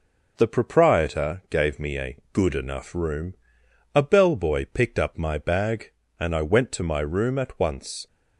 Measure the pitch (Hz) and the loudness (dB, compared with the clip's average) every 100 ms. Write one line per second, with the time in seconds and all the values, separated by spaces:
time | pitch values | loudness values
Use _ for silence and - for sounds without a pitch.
0 | _ _ _ _ 113 - 113 - 165 101 | _ _ _ _ 0 0 2 4 6 4
1 | 73 76 73 92 _ 80 76 71 76 69 | 2 -2 -4 -6 _ 0 0 -2 -6 -6
2 | 65 67 _ - 90 71 65 67 - 87 | -8 -12 _ 0 0 0 -6 -10 -8 -6
3 | 82 73 87 - _ _ _ _ _ 143 | -4 -6 -8 -12 _ _ _ _ _ 0
4 | 143 208 185 123 82 71 67 - 120 - | 4 4 4 2 -2 -2 -4 -2 -2 0
5 | 76 - 80 76 - 90 107 113 - _ | -2 -4 -4 -4 -2 -2 -2 -6 -10 _
6 | _ _ 85 80 78 110 131 - 85 73 | _ _ -4 -2 2 2 2 -4 -2 -2
7 | 73 90 120 135 127 - 85 67 - - | -2 -2 -2 -2 -6 -2 -2 -2 -12 -16
8 | - _ _ | -16 _ _